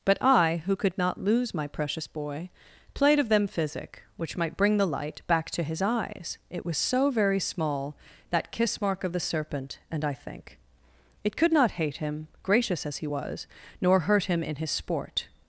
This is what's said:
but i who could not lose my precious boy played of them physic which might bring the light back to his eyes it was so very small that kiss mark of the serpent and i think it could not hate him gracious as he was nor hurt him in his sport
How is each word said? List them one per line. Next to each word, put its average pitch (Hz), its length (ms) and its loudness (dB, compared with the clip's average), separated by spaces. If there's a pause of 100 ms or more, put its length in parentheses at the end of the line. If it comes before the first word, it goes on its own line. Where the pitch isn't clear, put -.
but 202 160 4
i 170 440 4
who 196 100 2
could 190 220 0
not 180 240 0
lose 226 320 2
my 151 140 -2
precious 151 400 -4
boy 147 420 -6 (440)
played 294 260 4
of 247 100 -2
them 208 180 4
physic - 560 -6 (140)
which 170 180 -6
might 170 220 -2
bring 208 180 4
the 202 100 4
light 151 420 -6
back 160 240 2
to 170 120 -2
his 160 180 -4
eyes 208 560 -4 (120)
it - 160 -8
was 165 120 -2
so 269 340 2
very 202 280 2
small 147 560 -2 (360)
that 170 200 -2
kiss - 300 -2
mark 196 220 -2
of 175 100 -2
the 175 60 -2
serpent 151 600 -4 (100)
and 151 140 -2
i 147 100 0
think - 440 -12 (680)
it 214 140 -2
could 320 160 4
not 269 180 6
hate 151 260 -2
him 151 300 -4 (140)
gracious 202 440 2
as 147 120 -4
he 151 100 -6
was 147 400 -6 (360)
nor 185 200 6
hurt 196 240 4
him 170 160 0
in 151 140 -4
his 151 160 -4
sport - 560 -4 (200)